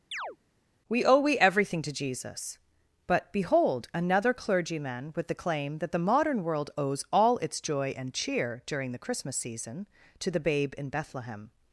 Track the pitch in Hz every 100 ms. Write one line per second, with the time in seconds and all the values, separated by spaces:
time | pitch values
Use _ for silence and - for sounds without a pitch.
0 | _ - 855 427 _ _ _ _ _ 240
1 | 214 269 285 277 190 185 196 170 147 139
2 | 139 127 110 - - - _ _ _ _
3 | - 175 - 202 170 330 285 127 - 170
4 | 175 190 226 247 - 185 165 160 143 123
5 | 147 165 165 160 180 156 143 151 165 175
6 | 175 254 311 247 165 156 147 - 139 139
7 | - 180 226 247 156 - - 143 135 135
8 | 131 - - 269 123 117 - 147 131 123
9 | - 247 147 - 123 113 - 143 202 _
10 | - _ 190 170 156 143 143 - 143 147
11 | 151 135 120 104 107 _ _